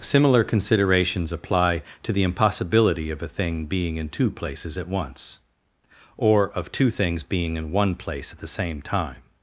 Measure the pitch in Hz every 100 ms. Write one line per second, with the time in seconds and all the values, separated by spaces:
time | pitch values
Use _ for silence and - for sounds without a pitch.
0 | - 139 143 123 110 110 - 107 98 92
1 | 90 98 80 82 - 92 90 85 - -
2 | - 101 92 87 107 - 87 110 107 80
3 | 78 76 82 - 87 82 76 92 87 80
4 | 78 - 127 - 78 69 82 78 85 95
5 | 71 71 - - _ _ _ _ _ _
6 | _ - 110 107 98 95 87 - 131 -
7 | 90 82 - 92 85 80 80 90 101 87
8 | - 71 - - 78 - 87 78 - 98
9 | 76 67 _ _